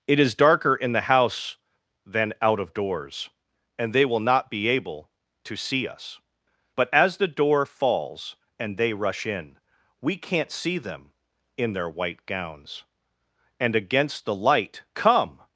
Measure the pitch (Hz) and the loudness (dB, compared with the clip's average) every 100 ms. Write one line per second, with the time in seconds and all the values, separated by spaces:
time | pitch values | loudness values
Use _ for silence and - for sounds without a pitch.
0 | - 143 135 - 147 160 147 131 127 113 | 2 4 4 6 6 6 2 0 0 -2
1 | 101 131 120 - - - _ _ _ _ | 4 4 4 0 -10 -14 _ _ _ _
2 | - 110 107 - 110 107 90 - 98 85 | -6 -2 -2 2 2 2 -2 -4 -4 -4
3 | 69 - - _ _ _ _ - 117 120 | -6 -12 -14 _ _ _ _ -6 0 2
4 | 139 113 113 127 - 107 110 127 90 76 | 2 2 4 2 2 -4 0 0 -2 -12
5 | 78 _ _ _ - 107 - 135 113 - | -14 _ _ _ -12 -10 -6 -4 -6 -10
6 | - - _ _ _ _ _ - 123 147 | -18 -20 _ _ _ _ _ -4 2 4
7 | 147 - 196 147 147 147 139 _ 131 95 | 4 2 -4 0 2 2 0 _ 0 0
8 | 69 76 - - _ _ 110 98 117 104 | -4 -12 -16 -16 _ _ -8 -2 -2 0
9 | 101 92 110 98 73 67 _ _ _ _ | -4 -4 -6 -6 -8 _ _ _ _ _
10 | 139 190 - 175 139 - 165 180 110 73 | -6 -6 -4 -4 -4 -6 -6 -6 -8 -12
11 | 69 _ _ _ _ - 120 95 85 80 | -16 _ _ _ _ -6 -4 -2 -6 -4
12 | 90 85 - 95 85 76 71 - _ _ | -6 -6 -8 -6 -6 -12 -16 -18 _ _
13 | _ _ _ _ _ _ 120 110 95 131 | _ _ _ _ _ _ 0 0 0 0
14 | 147 - - 101 113 143 95 - _ - | 0 -4 -6 0 2 2 0 -14 _ 2
15 | 214 240 98 - _ | 4 4 0 -8 _